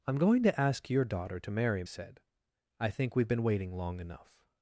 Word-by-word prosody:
"I'm 130 - 0
going 210 - +5
to 195 -9 +4
ask 140 -2 0
your 130 +1 +3
daughter 90 -4 -6
to 95 - -10
marry 110 -3 0
said. 90 - -13 0.6
"I 115 - +1
think 125 +3 -3
we've 125 -3 +3
been 120 0 0
waiting 100 -5 -1
long 90 0 -6
enough." 85 -1 -15
115 Hz, 210 wpm, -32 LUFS, 90-130 Hz, 0.6 s, going